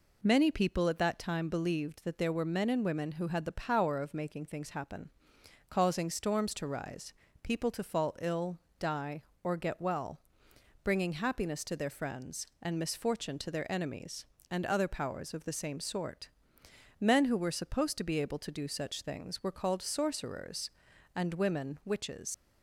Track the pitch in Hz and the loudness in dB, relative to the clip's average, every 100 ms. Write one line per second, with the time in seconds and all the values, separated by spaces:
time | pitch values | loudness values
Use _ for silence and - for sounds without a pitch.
0 | _ _ 202 247 311 - 185 - 175 165 | _ _ 6 8 8 4 2 4 2 4
1 | 170 - - 170 165 170 175 160 147 - | 2 2 -2 -2 0 0 2 2 -2 -4
2 | 175 165 165 165 165 180 214 254 202 156 | -6 0 0 2 2 2 2 2 2 0
3 | 151 156 170 170 165 - - 233 170 143 | -2 -2 0 0 -2 -6 2 4 4 2
4 | 147 156 151 147 151 151 151 151 139 - | -2 -4 -4 -6 -8 -8 -6 -6 -6 -10
5 | - _ _ - - - _ - 180 175 | -12 _ _ -20 -20 -20 _ 4 4 4
6 | 165 - 208 214 214 - 147 135 - - | -2 -2 0 2 0 -2 -4 -4 -6 -10
7 | - - _ _ - 233 240 - 196 165 | -14 -18 _ _ -4 0 0 -2 -2 0
8 | 156 - 170 170 175 175 _ _ 165 151 | 0 0 -2 0 -2 -6 _ _ -2 0
9 | 143 147 - _ 180 175 160 - 180 165 | -4 -8 -12 _ -2 0 -2 0 0 0
10 | 131 - _ _ - - - - - 190 | -2 -8 _ _ -20 -20 -20 -4 2 4
11 | 175 156 233 254 180 147 - 156 143 - | 2 0 0 0 -2 -2 -4 -2 -2 -2
12 | 143 131 127 - - _ 170 165 160 - | -6 -6 -8 -10 -12 _ -4 -2 -2 0
13 | 233 233 - 139 - 160 - 185 156 - | 0 0 -2 -6 -4 -4 -2 -2 -2 -4
14 | - - - - - 180 180 196 185 - | -10 -12 -14 -20 -4 -2 2 2 2 0
15 | 139 - - 160 165 147 151 143 - 196 | -2 -2 -6 -6 -4 -4 -4 -4 -4 -4
16 | 160 - - _ _ _ - - - - | -4 -8 -18 _ _ _ -20 -20 -20 2
17 | 208 262 269 220 175 - - - 302 - | 6 6 6 4 2 -2 -2 0 0 0
18 | 170 156 143 147 - 151 143 - 143 151 | 0 2 0 -2 -6 -6 -4 -4 -4 -4
19 | - 131 - - 190 - 185 190 - - | -6 -8 -8 -4 -6 -2 0 0 -2 0
20 | 302 294 - - 50 - - _ - - | 0 -2 -6 -8 -8 -6 -8 _ -20 -20
21 | - 180 175 170 196 156 135 - - 202 | -8 -2 -2 2 2 2 -4 -8 -4 -4
22 | - - - - _ _ | -4 -8 -8 -10 _ _